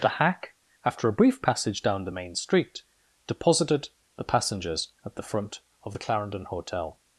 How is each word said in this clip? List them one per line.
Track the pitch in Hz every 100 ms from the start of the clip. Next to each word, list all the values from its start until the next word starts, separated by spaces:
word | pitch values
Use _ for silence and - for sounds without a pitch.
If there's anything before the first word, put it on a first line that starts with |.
The | 107
hack, | - 156 185 - _ _ _
after | 123 - 113
a |
brief | 104 254 -
passage | - 120 - 101
down | 110 98
the | 92
main | 92 90
street, | 85 - 185 - - _ _ _ _ -
deposited | - - 160 160 147 - _ _ -
the |
passengers | - 123 - 101 87 80 - _
at | 104
the | -
front | - 107 107 - _ _
of | 107
the | 107
Clarendon | - 107 104 98 -
Hotel. | 90 - 90 80 - _